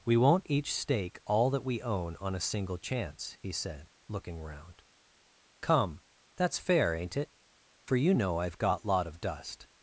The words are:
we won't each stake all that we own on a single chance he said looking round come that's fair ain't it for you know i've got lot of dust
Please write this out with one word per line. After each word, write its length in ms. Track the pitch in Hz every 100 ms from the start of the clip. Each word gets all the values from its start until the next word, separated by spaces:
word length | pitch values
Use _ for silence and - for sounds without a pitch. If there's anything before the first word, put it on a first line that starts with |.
we 120 | - 117
won't 260 | 131 185
each 280 | - 143 -
stake 460 | - - 120 90 -
all 240 | - 104 127
that 140 | 135
we 180 | 123 120
own 340 | 120 98 85 85
on 180 | 98
a 40 | 92
single 380 | - 104 95 90
chance 600 | - 127 85 - - -
he 100 | 98
said 380 | - 95 73 80 _ -
looking 320 | 104 90 82
round 440 | 78 73 82 - _ _ _ _ _ _ _ _
come 420 | - 156 95 76 _ _ _
that's 240 | - 180 -
fair 360 | - 175 92
ain't 220 | 82 87 139
it 120 | 151 _ _ _ _ _ -
for 100 | 127
you 160 | 156
know 280 | 180 95 85
i've 180 | 87 -
got 280 | 104 90
lot 220 | 101 95 85
of 120 | 78
dust 480 | 98 78 - - - _